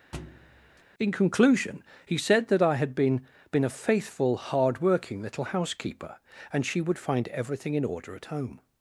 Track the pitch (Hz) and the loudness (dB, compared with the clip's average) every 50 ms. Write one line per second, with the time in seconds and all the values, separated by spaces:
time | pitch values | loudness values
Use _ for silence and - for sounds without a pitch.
0 | _ _ - - 160 - - - - - _ _ _ _ _ _ _ _ _ _ | _ _ -12 -12 -12 -14 -20 -20 -20 -20 _ _ _ _ _ _ _ _ _ _
1 | 226 202 190 - 196 175 - - 226 277 254 196 - - - - - - - - | -2 -2 2 2 2 2 6 6 6 6 6 4 2 -6 -10 -12 -18 -20 -20 -20
2 | _ - 175 151 - - 208 226 233 - 202 180 185 160 151 123 151 135 127 - | _ -6 -4 -4 4 4 4 4 4 2 4 4 4 4 4 2 -2 -2 0 2
3 | 135 131 135 127 131 - _ - - _ - 147 135 127 - - - - 220 208 | 2 4 2 0 -2 -8 _ -20 -12 _ 0 0 0 0 -4 -2 0 2 2 2
4 | - - - - 139 127 120 110 - - - 135 131 131 123 113 160 190 185 165 | 0 -6 -4 0 0 0 0 0 -4 -2 0 2 2 2 2 2 2 2 2 2
5 | - - 110 98 107 104 - - 135 - - 185 170 - - - - - - _ | 0 -6 -8 -8 -8 -8 -6 -6 -6 -4 -2 -2 -2 -4 -6 -6 -8 -8 -8 _
6 | - - - - _ _ - - - - - 143 135 - - 175 165 170 180 - | -14 -16 -16 -20 _ _ -20 -20 -14 -6 -4 -4 -2 -2 -2 -2 0 -2 -2 -2
7 | - - 135 123 113 - - 131 120 127 143 - - 151 147 147 139 98 87 85 | -2 0 0 0 0 -2 -6 -6 -6 -6 -6 -6 -4 -4 -2 -2 -2 -2 -4 -6
8 | - - 92 95 - - 160 151 135 107 69 - _ _ _ _ | -8 -14 -16 -16 -12 -10 -8 -8 -8 -8 -12 -16 _ _ _ _